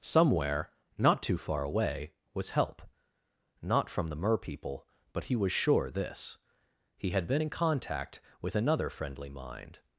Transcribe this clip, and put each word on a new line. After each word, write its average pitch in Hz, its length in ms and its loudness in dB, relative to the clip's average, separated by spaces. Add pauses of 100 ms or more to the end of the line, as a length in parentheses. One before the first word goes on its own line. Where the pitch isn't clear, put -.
Somewhere, 78 680 4 (260)
not 135 260 4
too 92 140 2
far 73 260 -2
away, 73 500 -2 (200)
was - 180 -4
help... - 300 0 (800)
Not 113 280 0
from 85 160 -2
the 76 80 -4
merpeople, 82 720 -2 (260)
but 85 120 -4
he 131 100 0
was 101 160 2
sure 82 400 2
this - 480 -4 (640)
he 95 80 0
had 87 160 0
been 131 160 0
in 156 100 0
contact 131 680 -2 (220)
with 92 160 -2
another 113 320 2
friendly 69 400 -6
mind. 64 500 -12 (200)